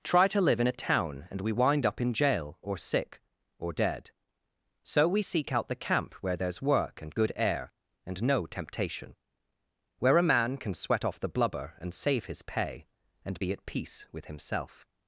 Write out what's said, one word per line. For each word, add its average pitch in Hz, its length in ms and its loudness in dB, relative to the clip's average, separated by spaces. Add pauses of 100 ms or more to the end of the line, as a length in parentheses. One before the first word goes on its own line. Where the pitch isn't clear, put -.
Try 180 260 4
to 202 120 2
live 135 180 4
in 120 80 4
a 123 40 4
town 85 580 -2
and 95 120 -6
we 107 100 0
wind 127 340 2
up 104 160 0
in 120 120 0
jail 98 480 0
or 98 160 -4
sick - 440 -2 (380)
or 85 120 -2
dead. 90 400 -2 (720)
So 151 240 4
we 196 140 2
seek 165 320 -2
out 123 160 0
the 123 80 -2
camp - 460 -2
where 92 140 0
there's 90 260 -4
work 135 400 0
and 78 140 -10
good 110 220 2
air 85 380 -2 (320)
and 90 160 -6
no 120 240 2
temptation, - 680 -6 (840)
where 131 180 6
a 180 60 4
man 131 340 2
can 104 160 -4
sweat - 300 0
off 98 160 -2
the 95 80 -2
blubber 82 520 -2
and 87 140 -6
save 139 320 0
his - 180 -6
pay 76 420 -4 (400)
and 95 160 -4
be 92 140 0
at - 140 -6
peace - 460 -6
with 80 140 -10
himself. - 580 -6 (240)